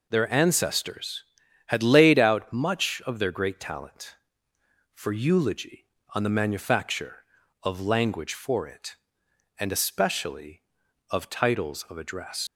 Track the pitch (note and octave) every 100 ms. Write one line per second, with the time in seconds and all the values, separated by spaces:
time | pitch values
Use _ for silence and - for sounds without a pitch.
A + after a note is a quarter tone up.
0 | _ A2 A2+ B2+ F3 E3 D#2+ - - -
1 | - - _ _ _ _ - A#2 A#2 C#3+
2 | D#3+ C#3 A2 G#2+ - A#2 D#3+ F#3 - -
3 | - A2+ G2 F2 G2 F#2+ - D2+ C#2 _
4 | - _ _ _ _ _ _ _ _ -
5 | G#2 G#2+ C3+ F3+ B2+ - - - _ _
6 | _ G2+ G#2 G#2+ G#2+ G2+ - A#2 - -
7 | - - _ _ _ _ F#2+ F#2 F#2+ A2+
8 | A#2 E2+ D2+ - - A#2 D2 - - -
9 | _ _ _ _ _ - G2+ F#2+ - -
10 | F#3+ - D#2+ C#2 D2+ D2+ _ _ _ _
11 | _ F#2+ - - A#2+ A2+ D#2 C#2 - E2
12 | D2+ F#2 - - -